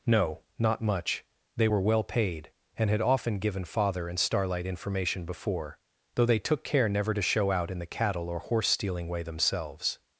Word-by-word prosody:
No, 110 -10 +3 0.2
not 115 0 +1
much; 105 -5 0 0.3
they 110 -1 +4
were 105 -2 +3
well 110 +2 +3
paid, 90 -11 -2 0.3
and 110 -2 +2
had 105 +1 +2
often 115 -3 +2
given 95 -2 -2
father 90 0 -1
and 90 +1 -4
Starlight 90 -1 +1
information 95 -1 -2
before, 85 -1 -5 0.4
though 120 - +5
they 120 -2 +4
took 150 +7 0
care 130 -7 +3
never 105 +1 +1
to 105 - -1
show 100 +2 +3
out 90 -1 0
in 90 -2 -5
the 85 - -6
cattle 90 -4 -2
or 85 -1 -4
horse 115 -2 0
stealing 90 -4 +1
way 85 -1 -3
themselves. 80 -1 -1
100 Hz, 190 wpm, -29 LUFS, 90-110 Hz, 0.4 s, though